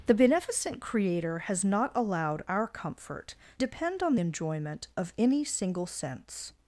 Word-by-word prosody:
The 240 - +8
beneficent 330 - +4
Creator 175 -6 0
has 190 +1 -1
not 205 +7 +3
allowed 165 -10 0
our 200 +4 +1
comfort 225 - -10 0.2
depend 335 +8 -2
on 325 -8 +4
enjoyment 155 -3 -3
of 180 - -3
any 265 +6 +4
single 185 -10 -1
sense. 150 -7 -8
200 Hz, 135 wpm, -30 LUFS, 170-255 Hz, 0.2 s, The